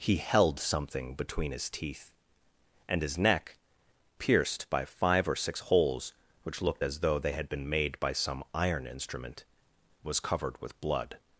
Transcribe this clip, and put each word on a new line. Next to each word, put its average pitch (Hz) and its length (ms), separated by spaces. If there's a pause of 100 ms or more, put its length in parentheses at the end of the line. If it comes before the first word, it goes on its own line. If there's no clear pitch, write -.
He 95 160
held 82 420
something 67 540
between 73 380
his - 180
teeth, - 420 (760)
and 87 160
his 73 160
neck, 95 380 (600)
pierced - 500
by 67 160
five 90 440
or 73 80
six - 240
holes 73 560 (320)
which 78 180
looked 80 220
as 71 180
though 78 180
they 73 140
had 73 160
been 71 220
made 76 280
by 67 140
some 67 320 (100)
iron 80 320
instrument, 62 600 (580)
was 76 160
covered 73 400
with - 220
blood. 71 360 (220)